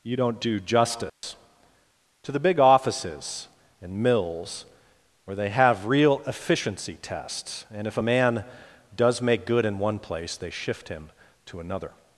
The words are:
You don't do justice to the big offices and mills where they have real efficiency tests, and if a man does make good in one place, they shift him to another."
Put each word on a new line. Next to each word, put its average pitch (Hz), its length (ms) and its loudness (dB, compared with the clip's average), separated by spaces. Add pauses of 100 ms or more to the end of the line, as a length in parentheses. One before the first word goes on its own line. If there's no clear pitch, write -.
You 117 120 -4
don't 120 260 0
do 110 180 0
justice - 760 0 (880)
to - 80 -8
the 139 80 -2
big 170 200 2
offices 131 880 4 (340)
and 95 220 -8
mills 87 640 -2 (600)
where 98 100 -8
they 101 140 -2
have 117 360 4
real 139 420 4
efficiency 117 760 -4
tests, - 720 -10
and 107 140 -6
if 104 100 -4
a 113 60 0
man 120 440 2 (500)
does 120 260 2
make 120 240 0
good 117 200 2
in 101 140 -2
one 104 200 0
place, 85 380 -8
they 87 140 -10
shift - 380 -8
him 78 220 -12 (360)
to 92 120 -14
another." 85 320 -8 (260)